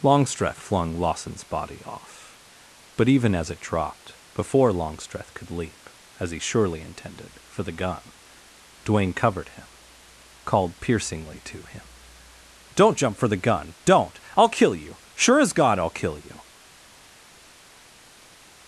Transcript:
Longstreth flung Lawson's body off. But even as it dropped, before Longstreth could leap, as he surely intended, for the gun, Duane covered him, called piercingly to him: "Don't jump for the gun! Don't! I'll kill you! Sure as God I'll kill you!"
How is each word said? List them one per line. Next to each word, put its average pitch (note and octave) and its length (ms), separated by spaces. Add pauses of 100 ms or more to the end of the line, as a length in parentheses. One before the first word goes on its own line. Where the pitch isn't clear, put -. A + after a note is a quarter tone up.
Longstreth C3+ 540
flung E2+ 400
Lawson's E2 460
body D#2 420
off. - 540 (580)
But A2+ 100
even B2 280
as E2 160
it E2 80
dropped, - 580 (160)
before B2+ 400
Longstreth - 600
could - 160
leap, - 400 (280)
as F2+ 120
he D#2+ 80
surely F2+ 420
intended, - 640
for - 160
the F2+ 100
gun, F2+ 420 (680)
Duane G2+ 300
covered F#2+ 360
him, - 180 (760)
called F#2 360
piercingly D#2+ 640
to - 240
him: - 240 (840)
"Don't F#3 240
jump A2+ 220
for B2 80
the G2+ 100
gun! F2 380 (100)
Don't! D#3+ 340 (160)
I'll A3+ 140
kill G#3+ 260
you! D#2 260 (160)
Sure C4+ 260
as A3+ 100
God A#2 280
I'll E2+ 100
kill D#2+ 280
you!" - 260 (2250)